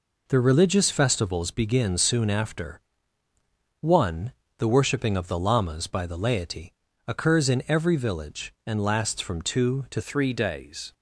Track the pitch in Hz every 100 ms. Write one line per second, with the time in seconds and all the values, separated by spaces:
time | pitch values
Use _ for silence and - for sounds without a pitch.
0 | _ _ _ 131 123 135 185 196 - -
1 | 135 - 98 87 87 - 110 123 107 87
2 | - 123 107 104 107 - 78 - _ _
3 | _ _ _ _ _ _ _ _ 151 175
4 | 101 82 113 - _ _ 113 127 135 131
5 | 117 95 87 87 95 117 90 78 - 98
6 | 87 85 113 110 82 - 85 _ _ _
7 | - - 160 165 135 127 - 156 165 160
8 | 120 82 76 - - _ - 107 101 110
9 | 110 - - 85 - 131 123 135 131 -
10 | - 143 135 117 104 73 69 71 - _